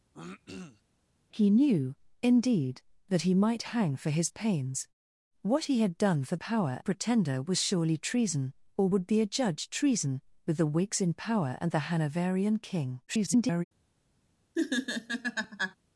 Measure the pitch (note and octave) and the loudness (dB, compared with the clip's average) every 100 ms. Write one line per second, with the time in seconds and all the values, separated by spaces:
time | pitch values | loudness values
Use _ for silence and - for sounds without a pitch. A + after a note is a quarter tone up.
0 | _ - E3+ F#3+ - F#3+ F3 G#2+ _ _ | _ -18 -16 -16 -16 -14 -14 _ _ _
1 | _ _ _ - G#3 G#3 D4 F3 C3 C#3 | _ _ _ 2 4 6 4 2 -2 -8
2 | - - B3 B3 B3+ G#3 C3 C3 _ - | -20 -2 4 4 4 0 0 -6 _ -20
3 | _ F3+ F3 F#3 G#3+ A#3 - A#3+ F3+ C3 | _ 0 4 4 4 0 -4 -2 0 -2
4 | D#3 D3+ E3+ - A3 E3 C3 C3 - _ | -2 -2 -2 -2 -2 -2 -2 -6 -10 _
5 | _ _ _ _ G3 C#4+ - B3+ G#3+ E3+ | _ _ _ _ -2 0 2 2 2 2
6 | G#3 D3+ C3 E3+ - A3+ D#3 B2+ - - | 2 2 0 -6 -2 0 0 -2 -4 -4
7 | A3 A#3 D3 C3 D3+ F#3 - F3+ E3 D#3+ | 0 2 2 -2 -2 -2 0 0 0 0
8 | - B3 A3 D3+ C3 - - - F#3+ G3+ | -2 -2 0 -2 -4 -8 -10 0 2 2
9 | F3+ A3 G#3+ - A#3+ D3 - - D4 A#3 | 2 0 0 0 -2 -2 -8 -2 0 0
10 | C#3+ C3 - - - D#3+ D#3 D#3 G3 - | -2 -4 -8 -10 -4 0 2 2 -2 0
11 | F3+ D#3+ G#3 A3+ C#3 - E3+ D#3+ D3 E3+ | -2 -2 -2 0 0 -2 -2 -2 0 0
12 | D3+ D#3+ F3+ F#3 G#3 A3 - F#3 C3 B2+ | 0 -2 -2 0 0 -2 -2 -4 -4 -6
13 | - A3 F#3+ A#3+ G#3+ E3+ F3 _ _ _ | -4 -2 2 2 2 -2 -4 _ _ _
14 | _ _ _ _ _ - D4+ B3 C4+ D3+ | _ _ _ _ _ -4 0 -2 -2 -8
15 | - A#3+ A#3+ A3 G#3 G3+ F#3+ _ _ | -6 -8 -6 -6 -10 -6 -8 _ _